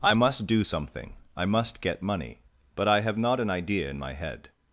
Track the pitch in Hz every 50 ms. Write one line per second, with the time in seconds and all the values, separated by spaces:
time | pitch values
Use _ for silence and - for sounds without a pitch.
0 | - 98 107 113 120 131 135 - 107 90 113 110 98 - - 80 73 67 - 62
1 | 58 - - - - - _ - 90 98 104 113 117 - - - - 92 - -
2 | 90 101 101 90 67 58 - _ _ - _ _ _ _ _ - 101 104 104 104
3 | 107 113 104 110 117 120 127 - 117 104 92 90 87 87 104 95 76 69 69 69
4 | 69 67 69 73 85 76 62 - - - _ _ _ _